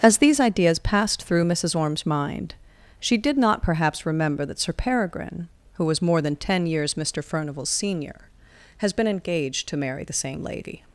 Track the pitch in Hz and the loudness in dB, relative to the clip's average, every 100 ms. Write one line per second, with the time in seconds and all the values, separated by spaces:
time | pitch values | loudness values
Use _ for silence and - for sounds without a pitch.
0 | 226 220 294 285 247 196 170 165 - 208 | 6 8 4 6 2 4 4 4 2 0
1 | 214 - - 170 170 175 165 170 151 151 | 0 -4 0 2 2 0 0 0 0 -2
2 | 160 151 143 - - - - - - - | -2 -2 -2 -6 -10 -12 -20 -20 -20 -10
3 | - 233 277 277 226 - - 160 160 - | -2 0 2 2 2 2 0 2 0 0
4 | 160 160 156 143 143 - - - 254 254 | -2 0 0 0 -4 -4 -4 -2 0 0
5 | 185 - 165 175 170 _ - - 160 156 | 0 -4 -10 -10 -12 _ -20 -2 0 2
6 | 175 165 147 147 - 185 170 160 147 - | 2 2 2 -2 0 0 0 0 -2 -4
7 | 151 - - 160 151 143 135 - 202 180 | -4 -6 -4 -4 -4 -6 -4 -4 -2 -4
8 | 139 - - - - - - - 208 196 | -6 -14 -20 -20 -20 -20 -20 -4 -2 2
9 | 220 190 - 170 135 131 - 147 135 135 | 0 0 -2 -2 -2 -4 -6 -4 -4 -6
10 | - 143 135 143 - - - - - | -6 -6 -6 -8 -8 -8 -10 -16 -18